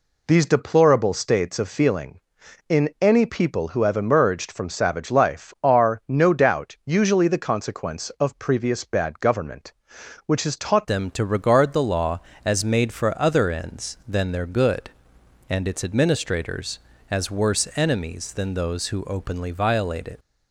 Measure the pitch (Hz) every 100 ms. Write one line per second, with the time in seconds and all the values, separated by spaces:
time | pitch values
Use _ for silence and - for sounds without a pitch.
0 | _ _ - 170 143 143 - 160 160 131
1 | 101 90 - 110 87 - 101 - 147 92
2 | 67 - _ _ - - _ 151 147 _
3 | 196 233 226 - 165 95 82 127 107 104
4 | 104 156 113 90 - - 90 - 92 85
5 | 82 131 101 76 - - 143 123 113 110
6 | - 135 170 151 131 80 71 - - 175
7 | 202 196 170 170 - 110 - - 90 80
8 | - - 139 _ - 127 123 120 - 104
9 | 80 78 117 104 76 65 - _ _ -
10 | - - - 151 156 - - 208 - 98
11 | 95 - 104 101 117 123 143 151 123 85
12 | 82 87 - - 107 101 107 113 117 -
13 | 110 - 156 156 95 82 85 85 - -
14 | - 98 92 87 87 98 127 - - _
15 | _ _ _ _ _ 95 92 92 92 110
16 | 165 147 - 87 80 90 92 - _ _
17 | _ 98 87 98 107 98 - - 160 113
18 | 82 87 - - 95 90 85 87 - 101
19 | - 98 - 90 87 87 107 117 92 82
20 | - - _ _ _